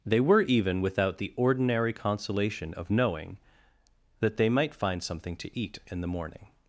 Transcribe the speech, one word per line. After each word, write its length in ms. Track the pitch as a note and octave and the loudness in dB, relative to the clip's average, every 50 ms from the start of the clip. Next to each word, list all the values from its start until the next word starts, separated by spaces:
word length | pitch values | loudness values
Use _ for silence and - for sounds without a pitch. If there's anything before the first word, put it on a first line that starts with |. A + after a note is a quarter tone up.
| _ | _
They 140 | G#2 G#2+ A#2 | 2 2 4
were 220 | C3 D#3 G3+ A3 | 6 6 6 4
even 400 | G3 - B2+ A#2 F#2+ F#2+ F2+ F#2 | 6 4 2 4 4 2 2 2
without 360 | F#2 F#2+ F#2+ - G2 F#2+ F2 | 0 0 2 2 0 0 0
the 160 | - G2+ F#2 - | -4 -8 -8 -2
ordinary 580 | - B2 B2+ C3+ B2+ B2+ B2 A#2+ A2+ A#2 A#2 | 0 2 2 2 2 2 0 2 0 0 -2
consolation 800 | A2+ - - G#2 G#2 G#2 - - G2+ G2+ G#2 G#2+ - - E2+ D#2+ - | -4 -2 -2 -2 -2 -2 -4 -4 0 0 0 0 -2 -6 -10 -10 -8
of 160 | - F2 - | -10 -2 0
knowing 480 | G2+ A#2 B2+ G#2+ E2+ D#2 D#2+ F2+ F#2+ - _ - _ _ _ _ _ _ _ _ _ _ _ _ _ _ | 2 2 2 2 0 -4 -8 -12 -14 -16 _ -20 _ _ _ _ _ _ _ _ _ _ _ _ _ _
that 160 | A2+ G#2+ G#2 | 0 0 2
they 120 | - A2 A2 | 2 2 4
might 260 | A#2+ C3+ D#3 D3 - | 4 2 0 -2 -4
find 280 | - G#2+ F#2+ F#2 F2 | -4 -2 -2 -2 -2
something 340 | - - F2 E2 - F2 E2+ - | -4 -6 -8 -6 -6 -8 -8 -8
to 200 | - - - B2 | -10 -10 -6 -6
eat 200 | A2 F#2 - - - - | -6 -6 -8 -16 -14 -10
in 120 | F#2+ F2+ | -8 -6
the 80 | F2 F2 | -4 -4
morning. 420 | F2 F2 E2 D#2 - - - - _ _ _ | -4 -4 -6 -8 -10 -14 -20 -20 _ _ _